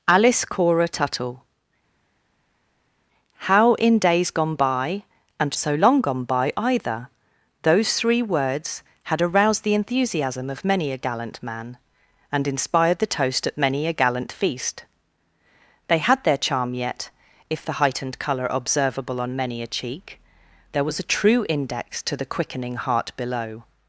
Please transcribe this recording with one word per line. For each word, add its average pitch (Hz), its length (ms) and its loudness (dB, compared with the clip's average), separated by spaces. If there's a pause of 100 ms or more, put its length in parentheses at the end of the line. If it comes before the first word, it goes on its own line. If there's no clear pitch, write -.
"Alice 208 380 4
Cora 170 440 2
Tuttle!" 127 560 -4 (2000)
How 220 240 6
in 226 240 4
days 175 320 2
gone 160 240 0
by, 135 480 0 (380)
and 143 180 0
so 147 160 -2
long 226 260 6
gone 131 240 -2
by, 127 320 0
either, 190 540 -2 (500)
those 190 340 2
three 240 280 0
words 151 600 -2 (220)
had 156 160 -2
aroused 196 440 2
the 208 100 2
enthusiasm 170 760 -2
of 135 160 -8
many 190 280 0
a 131 60 -6
gallant 117 440 -6
man 117 340 -10 (560)
and 143 160 0
inspired 165 520 2
the - 120 0
toast 131 340 -2
at - 120 -4
many 143 280 0
a 165 60 -2
gallant 123 400 0
feast! - 540 -4 (1040)
They 165 100 2
had 247 260 2
their 143 140 4
charm 123 340 -2
yet, 123 380 -6 (400)
if - 160 -6
the 147 120 -4
heightened 135 400 0
color 127 280 -2
observable 131 720 -2
on 123 160 -4
many 123 240 -4
a 117 60 -6
cheek - 560 -10 (500)
there 143 120 0
was 147 140 -4
a - 120 -8
true 233 400 4
index 139 520 -4
to - 140 -4
the 131 100 -6
quickening 123 500 -6
heart 117 380 -2
below. 117 500 -6 (240)